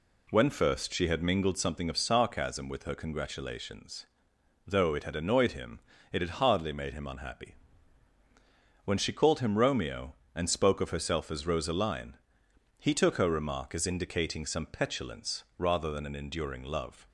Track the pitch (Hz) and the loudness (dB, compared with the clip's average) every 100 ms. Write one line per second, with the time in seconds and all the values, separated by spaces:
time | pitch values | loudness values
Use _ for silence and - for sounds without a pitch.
0 | _ _ _ 104 139 - 78 67 - - | _ _ _ 4 4 4 2 2 -4 0
1 | 85 80 87 95 95 90 85 78 85 - | 2 2 2 2 2 2 -2 -2 -2 -2
2 | - 120 113 - 65 - 67 67 - 69 | 2 2 2 0 -4 -4 -8 -8 -8 -6
3 | 80 76 71 - 65 60 - 55 - - | -6 -4 -6 -6 -8 -8 -12 -14 -16 -16
4 | - _ _ _ _ _ - 98 85 73 | -18 _ _ _ _ _ 0 4 4 2
5 | 73 76 85 127 120 - 60 58 _ - | -2 -4 2 4 2 -2 -12 -14 _ -20
6 | _ 92 87 - 131 98 80 71 69 73 | _ -4 -4 2 4 4 0 -4 -6 -8
7 | 71 67 65 - - - - - _ _ | -10 -10 -12 -12 -16 -18 -20 -20 _ _
8 | _ _ _ _ _ _ _ _ - 98 | _ _ _ _ _ _ _ _ -2 0
9 | - - 151 156 123 104 127 131 76 64 | 0 4 4 4 2 4 4 4 0 -4
10 | 64 - _ - 87 - 98 95 90 85 | -10 -16 _ -4 -2 4 4 4 0 -2
11 | - 82 - 78 78 82 78 85 107 71 | 0 -2 0 -4 0 0 0 -2 -2 -4
12 | 58 - _ _ _ _ _ _ 139 151 | -10 -16 _ _ _ _ _ _ -2 4
13 | 180 - 90 80 76 67 65 85 90 90 | 2 4 2 2 -2 -4 -6 -4 -2 -2
14 | 87 87 80 80 76 85 76 - 139 - | -2 -2 -2 -4 -6 -6 -6 -4 -4 -4
15 | 62 57 - - _ - 87 87 78 73 | -8 -8 -8 -8 _ -2 2 2 0 -4
16 | 73 71 71 78 71 65 65 76 64 - | -6 -8 -6 -6 -6 -6 -4 -4 -6 -14
17 | - | -20